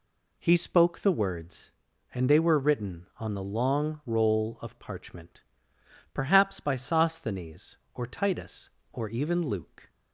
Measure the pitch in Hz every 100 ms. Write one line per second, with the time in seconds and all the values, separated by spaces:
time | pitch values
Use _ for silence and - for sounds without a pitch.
0 | _ _ _ _ - 175 - 165 170 -
1 | 202 139 98 87 82 - - _ _ _
2 | _ 120 127 151 165 151 135 143 101 85
3 | 87 - 110 101 98 107 127 143 151 151
4 | - 113 110 110 110 120 113 - - 92
5 | - 90 82 - _ _ _ _ _ -
6 | _ - 135 190 196 - - 131 - 160
7 | 160 - 113 95 82 80 - - _ -
8 | 123 - 202 175 - - - _ _ -
9 | 110 113 151 175 160 95 76 - - _
10 | _